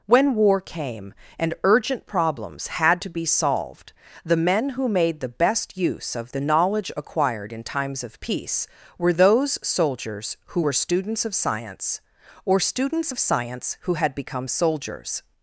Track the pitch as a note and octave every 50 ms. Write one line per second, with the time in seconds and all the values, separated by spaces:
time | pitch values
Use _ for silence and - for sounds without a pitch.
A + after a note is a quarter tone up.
0 | _ - A3+ C4 C#4 C#4+ B3 G#3+ G#3+ G3+ G3 F#3+ F#3+ - - E3+ D3 C3 A2+ A2
1 | G2 G2+ - - - - - - E3 D#3+ D#3+ - - F#3+ G#3 A#3+ G#3+ - C4+ -
2 | _ - - F#3 E3 E3 D3+ C3 G#2+ F2 D#2 C#2+ - - - - D#3+ D#3+ F3+ F3
3 | - F3+ E3 E3+ E3 - - - E3 D3 C3 G2+ D2+ C2 C2 - - - - _
4 | - - - - _ D#3+ E3 E3+ D#3+ F3+ F#3 G#3+ C4 C#4+ B3 A#3+ C4+ A#3+ G#3 F3+
5 | E3+ E3+ D#3+ D3 C#3 B2 - _ E3+ F#3+ A3+ A3 - - - F#3 F3+ D3+ G#2+ -
6 | - - - A#2+ A#2 A#2+ - C#3 C#3 D3 D3+ D#3+ F3 F#3+ G#3 G#3+ F#3+ - - D#3
7 | - - - E3 D3 C3 A#2+ G#2+ G2+ A2 A2+ A2+ A#2 - - C#3+ C#3 C#3 C3+ C3
8 | - A2 - _ - - G#3+ C#3 - - - - - - - - - - - -
9 | E3+ F3 E3+ D#3 F3+ G3 G#3+ B3 C#4+ C#4 - - - - - - E3 D3 C3 -
10 | - A2+ G#2+ G2+ A2 - - _ _ - - F3+ E3 D3 C3+ - - - F3 F3+
11 | F#3 G3+ A3+ - - A3 F#3+ - - D3+ A2 A2 A#2 G#2 F#2+ - - - - -
12 | _ _ _ _ _ - - - _ G3 F#3+ F#3+ - - - - C4 C4+ D#4+ E4
13 | D#4 - B3+ - - - D#3 B2+ A#2+ A#2+ B2 B2+ - - - _ - - F3 D3+
14 | E3 C#3+ C3 C#3+ C3 - - B2+ C3 C3+ - - F3 E3 D#3 D3 - - F2 B1
15 | A#1+ - - - _ _ _ _